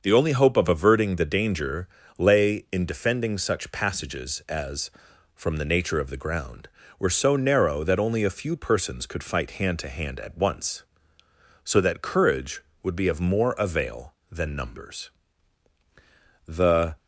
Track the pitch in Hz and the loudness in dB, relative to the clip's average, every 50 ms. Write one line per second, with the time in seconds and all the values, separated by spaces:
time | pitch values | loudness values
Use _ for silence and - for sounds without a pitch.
0 | - 98 104 120 151 165 139 123 139 131 117 110 90 85 87 78 85 107 113 107 | 4 6 6 6 6 4 4 6 4 6 6 4 4 4 2 4 6 6 6 6
1 | 110 101 92 85 85 78 95 98 110 110 95 80 71 67 71 82 90 _ _ _ | 4 0 0 0 0 0 0 -2 0 -2 -2 -2 -4 -4 -6 -8 -8 _ _ _
2 | - - _ - 90 101 104 104 104 104 107 101 - _ - 92 87 82 82 - | -20 -20 _ 2 6 6 6 6 6 2 0 -2 -6 _ -2 -2 -2 -2 -4 -2
3 | - 117 123 127 120 110 104 95 - - 87 - - - - - 107 98 82 - | -2 -2 0 0 -2 -4 -4 -4 -2 -4 -4 -6 -6 -12 -6 -4 -4 -4 -4 -6
4 | 78 69 71 67 64 65 - - - - 78 78 71 69 71 - - - _ - | -8 -8 -8 -8 -8 -8 -10 -12 -8 -8 -6 -6 -6 -6 -8 -8 -10 -10 _ -20
5 | - - - _ _ _ _ _ - 87 80 76 76 73 82 87 85 - 82 78 | -20 -20 -20 _ _ _ _ _ -4 -2 -2 -2 0 0 0 0 0 0 -2 -2
6 | 69 67 69 67 - 76 82 82 67 60 53 52 - - _ _ - - - _ | -2 -4 -8 -8 -6 -4 -4 -4 -6 -8 -14 -16 -18 -20 _ _ -20 -20 -10 _
7 | 101 90 - - - 139 143 139 131 135 143 131 98 78 73 73 78 87 92 92 | -2 0 0 2 4 4 4 4 2 2 4 4 4 2 2 -2 0 0 2 2
8 | 104 117 117 113 104 98 - - - 151 170 - - - 113 95 - - 64 62 | 2 0 0 0 0 -2 -2 -4 -6 -6 -6 -6 0 0 0 0 0 -6 -8 -10
9 | - - - - - - - 87 76 - - - 101 92 87 80 - 69 65 80 | -12 -8 -8 -10 -6 -2 -2 -2 -2 -4 -6 -4 -2 -2 -2 -4 -6 -10 -8 -6
10 | 78 71 65 53 50 - - - 92 95 76 - - - - - _ _ _ _ | -6 -6 -6 -10 -12 -12 -2 0 0 0 0 -4 -8 -10 -10 -10 _ _ _ _
11 | _ _ _ _ _ _ _ _ _ _ _ _ _ - - 104 90 90 85 - | _ _ _ _ _ _ _ _ _ _ _ _ _ 2 2 4 4 4 0 -2
12 | - - - 190 185 101 69 65 67 67 - - _ _ _ _ - 92 85 90 | -10 -4 0 2 2 4 2 0 -4 -8 -12 -14 _ _ _ _ -6 -6 -4 0
13 | 95 87 78 76 90 90 95 104 117 127 - - 104 92 80 80 67 58 57 58 | -2 -2 0 0 0 2 2 2 2 0 0 0 -2 0 0 -2 -2 -2 -8 -12
14 | 64 - _ _ _ _ - 85 82 76 73 71 62 58 - - - - - - | -14 -16 _ _ _ _ -6 -6 -6 -4 -4 -6 -8 -8 -10 -14 -16 -14 -14 -16
15 | - - _ _ _ _ _ _ _ _ _ _ _ _ _ _ _ _ _ - | -16 -16 _ _ _ _ _ _ _ _ _ _ _ _ _ _ _ _ _ -20
16 | _ _ _ _ _ _ _ _ _ - 80 85 90 87 85 82 82 82 78 _ | _ _ _ _ _ _ _ _ _ -10 0 2 4 6 6 4 2 0 -4 _
17 | _ | _